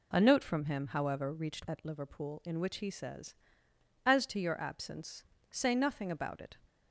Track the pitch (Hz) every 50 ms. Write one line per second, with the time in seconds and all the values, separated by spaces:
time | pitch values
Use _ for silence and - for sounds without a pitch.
0 | _ _ - 180 202 247 285 269 - - 170 156 147 151 147 139 139 - - 147
1 | 143 143 139 135 143 139 156 160 160 156 - - - - 160 - - 156 156 143
2 | 143 143 - - 151 143 151 151 _ 170 165 160 175 190 - - 208 196 185 -
3 | - 127 139 - - - - _ _ _ _ _ _ _ _ _ _ _ _ _
4 | _ 254 269 277 247 - - 208 180 170 - - 156 143 - - - - 156 151
5 | 160 - - - - _ _ _ _ _ - - - 254 240 247 277 285 - -
6 | 202 180 165 147 143 - - - - - - - - _ _ _ _ _